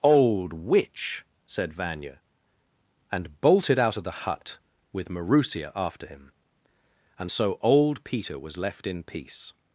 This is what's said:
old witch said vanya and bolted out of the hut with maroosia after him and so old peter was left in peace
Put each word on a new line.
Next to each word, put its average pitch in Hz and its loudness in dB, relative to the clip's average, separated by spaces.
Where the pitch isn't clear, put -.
old 117 6
witch 98 -2
said 85 -4
vanya 78 -8
and 82 -6
bolted 160 4
out 117 2
of 95 -8
the 90 -8
hut - -8
with 92 -8
maroosia 87 0
after 92 -6
him 69 -18
and 90 -6
so 101 0
old 143 4
peter 92 -6
was 76 -12
left 95 -6
in 90 -6
peace - -12